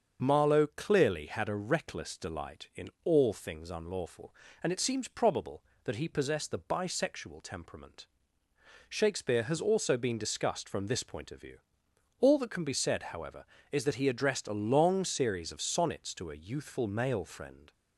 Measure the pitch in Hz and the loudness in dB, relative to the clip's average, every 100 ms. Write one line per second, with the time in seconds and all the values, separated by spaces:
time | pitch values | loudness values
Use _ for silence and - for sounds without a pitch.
0 | _ _ 127 147 147 151 151 - - 208 | _ _ 4 6 6 6 4 -2 4 6
1 | 127 85 76 - 107 104 104 - - 90 | 6 4 -6 -4 -2 -4 0 -2 -2 -8
2 | 76 - 87 78 69 80 - - - _ | -8 -8 -6 -6 -8 -12 -18 -12 -14 _
3 | 180 156 123 95 - 80 82 85 82 92 | 4 6 6 0 -8 -10 -8 -8 -6 -6
4 | 85 - - _ - - 165 185 - 262 | -6 -12 -18 _ -20 -6 -4 -2 -2 -2
5 | 233 - 226 131 76 73 _ _ - 120 | -6 2 2 2 -6 -14 _ _ -6 -4
6 | 165 - 135 151 - 104 - 165 185 - | -2 -2 -2 -2 -4 -8 -4 -4 -2 -4
7 | 190 - 95 76 - 95 85 78 69 - | -4 -6 -14 -14 -12 -12 -12 -16 -18 -20
8 | - _ _ _ _ _ - - _ - | -20 _ _ _ _ _ -20 -20 _ 0
9 | 214 - - 120 113 165 - 220 - 127 | 2 2 2 2 2 0 2 2 2 0
10 | 127 117 104 - 135 - - 107 98 120 | 2 -2 -4 0 -2 -2 -6 -4 -2 -2
11 | - 82 71 67 65 65 _ _ _ _ | -4 -12 -12 -16 -16 -18 _ _ _ _
12 | _ _ 262 294 240 - 147 123 - 104 | _ _ 6 6 2 -4 -2 -2 0 -2
13 | - 85 73 69 - - _ 143 135 135 | -4 -8 -10 -12 -20 -20 _ -2 0 2
14 | 135 120 139 127 - 104 107 139 170 190 | 0 2 0 0 -4 -2 4 4 6 2
15 | 180 - 123 92 80 78 - - 165 87 | -2 0 0 0 -6 -8 -4 0 0 -2
16 | - - 85 76 82 143 - - 113 104 | -10 -10 -10 -10 -8 -8 -6 -4 -2 0
17 | 131 113 80 - 71 69 73 _ _ | 0 -2 -4 -12 -14 -14 -20 _ _